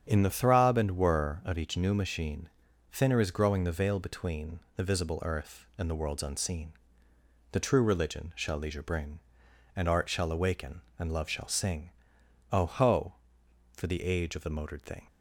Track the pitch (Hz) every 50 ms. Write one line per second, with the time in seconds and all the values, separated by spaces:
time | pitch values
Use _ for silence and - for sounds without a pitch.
0 | _ - 110 101 98 95 - - - 123 127 127 127 127 120 117 107 101 90 90
1 | 92 87 82 78 73 73 76 92 - - 85 85 80 - - 90 90 95 104 101
2 | 95 - - - 80 78 73 73 82 - _ _ _ _ _ _ _ _ - -
3 | 135 131 131 120 107 90 - - 107 104 101 95 90 87 82 90 98 101 101 95
4 | - - - - - 90 80 76 76 80 85 85 - _ _ - 92 92 98 90
5 | 87 78 82 - - 82 80 76 76 - - - - _ _ - 92 80 80 78
6 | 78 73 73 73 76 71 69 - - - 90 80 78 80 80 _ _ _ _ _
7 | _ _ _ _ _ _ _ _ _ _ - - - - 139 135 117 110 98 82
8 | 80 - - 76 76 82 - - - - 78 73 76 78 73 73 73 - 85 78
9 | 73 71 76 82 _ _ _ _ - - - - _ _ _ 98 90 85 85 85
10 | - - - - 87 80 82 82 92 95 90 - - 67 82 87 - - _ -
11 | 87 80 80 80 78 - - - - - - - - 98 85 78 80 90 _ _
12 | _ _ _ _ _ _ _ _ _ _ - 98 90 82 - - 131 123 104 78
13 | - - - - _ _ _ _ _ _ _ _ _ _ _ - - 82 90 85
14 | - 90 92 87 87 82 - 78 - 82 76 76 76 - 78 73 - - - -
15 | - - _ _